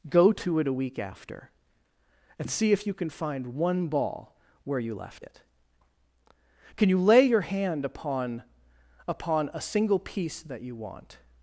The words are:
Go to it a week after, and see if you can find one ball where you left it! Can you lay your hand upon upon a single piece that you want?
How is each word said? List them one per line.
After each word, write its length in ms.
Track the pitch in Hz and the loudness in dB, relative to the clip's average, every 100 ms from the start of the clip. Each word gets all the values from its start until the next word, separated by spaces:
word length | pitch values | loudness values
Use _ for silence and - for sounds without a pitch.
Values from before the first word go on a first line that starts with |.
| 147 | 4
Go 220 | 175 185 | 6 6
to 260 | 214 180 160 | 4 0 0
it 80 | 143 | 0
a 60 | |
week 240 | 131 131 123 | -2 -4 -6
after, 540 | 98 - - - - _ _ _ _ _ _ _ _ - | -8 -10 -16 -16 -18 _ _ _ _ _ _ _ _ -10
and 100 | 131 | -6
see 220 | - 220 | 0 4
if 160 | 202 208 | 4 2
you 60 | |
can 160 | 190 165 | -4 -6
find 380 | - 156 139 123 | -4 -6 -4 -8
one 400 | 131 175 180 170 | -2 0 0 0
ball 480 | 151 117 - 107 _ _ _ | 0 -2 -6 -16 _ _ _
where 160 | - 135 | -6 -4
you 160 | 113 | -4
left 300 | 101 92 - | -6 -10 -14
it! 200 | - - _ _ _ _ _ _ _ _ _ _ _ _ - - | -20 -20 _ _ _ _ _ _ _ _ _ _ _ _ -20 0
Can 120 | 196 | 2
you 100 | 185 | 4
lay 260 | 190 233 | 8 8
your 160 | 269 226 | 8 2
hand 440 | - 196 196 156 | 0 -4 -2 -2
upon 580 | 135 - 151 135 123 117 - _ _ _ _ - - | -4 -6 -6 -4 -4 -6 -12 _ _ _ _ -14 -10
upon 420 | 165 170 156 147 | -8 -2 -2 -2
a 60 | - | -6
single 380 | - 208 214 190 | -4 0 2 0
piece 440 | - - 165 - | 0 -6 -6 -8
that 180 | 151 120 | -12 -10
you 160 | 123 117 | -10 -10
want? 420 | 104 - - - - _ | -10 -12 -18 -20 -20 _